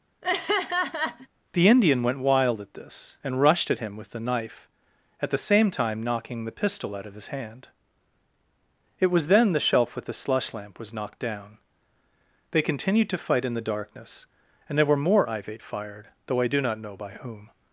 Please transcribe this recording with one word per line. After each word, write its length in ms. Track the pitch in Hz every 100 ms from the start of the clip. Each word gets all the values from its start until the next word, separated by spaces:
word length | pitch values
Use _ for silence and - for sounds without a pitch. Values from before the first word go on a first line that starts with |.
| _ _ 392 427 - 403 339 349 359 311 320 - 254 _ _
"The 160 | 175 185
Indian 340 | 247 185 127
went 160 | 120 135
wild 420 | 135 135 127 107
at 140 | 101
this, 420 | - 139 - - -
and 180 | 139 127
rushed 300 | 143 175 -
at 80 | 120
him 160 | 110
with 160 | 104 101
the 100 | 113
knife, 480 | 117 123 113 - _ _ _ _ _ _
at 100 | 139
the 60 | 135
same 340 | - 208 214
time 320 | - 117 110
knocking 420 | 117 117 - 117
the 60 | 113
pistol 440 | - 202 - 104
out 120 | 101 101
of 80 |
his 140 | 101 -
hand. 400 | 139 113 120 - _ _ _ _ _ _ _ _ _ _ _ _ _
It 120 | 185
was 180 | 175 151
then 240 | 202 226
the 80 | 156
shelf 340 | - 135 120
with 100 | -
the 80 | -
slush 400 | 113 - 131 -
lamp 260 | 113 104 -
was 140 | 107
knocked 260 | 110 104 _
down. 400 | 123 104 101 107 _ _ _ _ _ _ _ _ _
They 120 | 160
continued 460 | 151 143 - 214 214
to 60 | 170
fight 280 | - 131
in 80 | 127
the 80 | 117
darkness, 680 | 110 104 101 113 113 - - _ _ _ _
and 80 | 147
there 100 | 147
were 100 | 143
more 320 | 151 208 117
ivate 340 | 110 101 107
fired, 480 | - 107 104 104 104 _ -
though 140 | 123
I 60 | 123
do 140 | 139
not 180 | 131 110
know 180 | 107
by 180 | 101 101
whom. 340 | 95 123 107 107 _ _